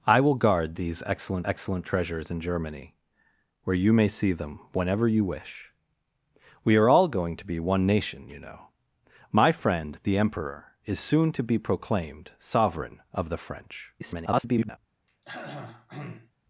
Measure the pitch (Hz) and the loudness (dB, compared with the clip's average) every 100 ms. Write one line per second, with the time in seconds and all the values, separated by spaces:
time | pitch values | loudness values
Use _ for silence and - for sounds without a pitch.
0 | - 117 143 131 110 90 80 85 87 82 | 6 4 6 4 4 4 0 -4 -4 -4
1 | - 95 - 95 90 98 - 92 - 92 | -4 -6 -2 -2 -2 -4 -4 -4 -2 -2
2 | 87 82 78 85 85 87 80 73 71 _ | -2 -6 -6 -6 -2 -2 -4 -10 -16 _
3 | _ _ _ _ _ _ - 92 101 113 | _ _ _ _ _ _ -2 2 6 6
4 | 104 - 101 85 78 76 - 92 90 101 | 4 2 -2 -2 -6 -10 -6 -2 0 2
5 | 117 110 95 76 - - - _ _ _ | 2 2 0 -4 -10 -20 -20 _ _ _
6 | _ _ _ _ _ _ - 107 110 156 | _ _ _ _ _ _ 4 6 8 6
7 | 185 98 85 80 101 85 85 95 95 104 | 4 0 -4 -6 -8 -6 0 2 4 2
8 | - 69 69 69 - - - _ _ _ | 0 -12 -16 -16 -16 -20 -20 _ _ _
9 | _ _ _ 107 143 165 113 87 76 71 | _ _ _ 4 4 4 0 0 -4 -6
10 | - 98 107 98 73 71 - _ - 98 | 0 2 2 -2 -8 -10 -18 _ -6 -6
11 | - 151 160 - 117 113 - 95 - 104 | 2 2 2 0 0 -2 0 -4 0 -2
12 | 78 69 - _ - 120 107 78 62 57 | -2 -12 -20 _ -2 2 2 0 -10 -12
13 | _ - 82 82 - 73 - - - _ | _ -6 -6 -8 -8 -14 -14 -18 -18 _
14 | - 85 82 - 120 120 110 - _ _ | -10 -8 -2 -2 0 -2 -2 -8 _ _
15 | _ _ - - - 143 117 113 _ 143 | _ _ -16 -14 -12 -14 -14 -18 _ -14
16 | 135 113 _ _ | -12 -14 _ _